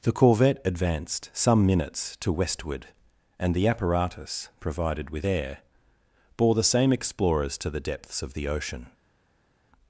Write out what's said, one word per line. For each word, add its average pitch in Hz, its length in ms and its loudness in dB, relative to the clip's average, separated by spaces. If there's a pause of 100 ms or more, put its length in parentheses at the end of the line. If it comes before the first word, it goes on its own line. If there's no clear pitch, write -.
The 120 80 2
corvette 123 540 6
advanced 85 640 -2
some 110 360 4
minutes 90 540 0
to 95 100 -2
westward, 78 560 -6 (500)
and 90 160 0
the 92 140 2
apparatus, 87 840 -2 (100)
provided 76 520 -4
with 78 160 -2
air, 76 340 -2 (800)
bore 113 180 4
the 110 80 2
same 131 300 2
explorers 80 640 0
to - 120 -6
the 73 120 -6
depths - 420 -8
of 69 100 -10
the 71 140 -6
ocean. 73 400 -6 (1040)